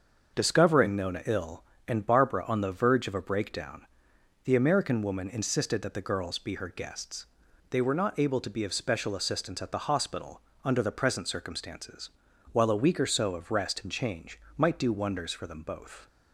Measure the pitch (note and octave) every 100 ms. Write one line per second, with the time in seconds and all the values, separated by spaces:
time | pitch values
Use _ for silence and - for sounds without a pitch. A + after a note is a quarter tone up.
0 | _ _ _ - G#2+ - E3+ D3+ G2+ G2+
1 | F#2+ F2+ - G#2+ D#2+ F2 _ _ - A2+
2 | G2+ B2 C3+ F#2 F2 G#2+ G2 F#2 B2 B2+
3 | A#2 G2 - G2 G#2+ - C#2+ D#2 - _
4 | _ _ _ _ - B2+ C3+ G3 F#3 A#2
5 | G2+ F#2+ F#2+ A#2+ G2+ - - G#2+ G2 G#2
6 | - G2 F2 - - F#2 F2+ - D#2 -
7 | - - - _ _ _ _ B2+ B2 D3+
8 | G#3 - C#3+ B2+ A#2+ A2 G2+ - - A2+
9 | A2 G2 - G#2+ - F#2 F#2 F#2+ - C#3+
10 | - F2 C#2+ - _ _ C#3 B2 G#2 -
11 | C3 A2 F2 F2+ - E2+ - D#2+ - -
12 | - _ _ _ - A#2+ A2+ G#2 D3 E3+
13 | C3+ - G#2 F2 E2+ G#2+ F#2 - F#2+ -
14 | A#2+ E2+ - - - - D#3+ - B2+ G2+
15 | G2+ F#2 E2 - F2+ D#2+ D#2 F2+ - -
16 | - _ _